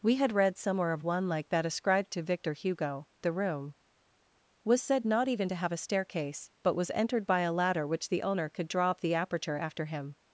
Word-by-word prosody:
We 230 +3 +6
had 270 -3 +2
read 195 -2 +4
somewhere 185 -5 0
of 160 -1 -5
one 180 +2 0
like 155 -3 -2
that 165 -1 +2
ascribed 190 +4 +2
to 175 -4 -3
Victor 175 -1 -1
Hugo. 150 -4 -3
The 170 - +1
room 160 -6 -3 0.9
was 240 +3 +5
said 270 -3 +1
not 220 +4 +3
even 215 -8 0
to 185 - -3
have 175 -1 -2
a 170 - -2
staircase, 175 -7 -3
but 180 - +3
was 180 0 -1
entered 225 -1 +1
by 185 -2 +4
a 170 -1 +1
ladder 180 -3 +2
which 165 +2 -2
the 180 - 0
owner 180 -6 -1
could 170 +1 -5
draw 180 +1 +2
up 185 - -2
the 170 -1 +1
aperture 165 -3 -1
after 155 +1 -4
him. 145 -2 -7
180 Hz, 220 wpm, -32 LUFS, 160-195 Hz, 0.9 s, We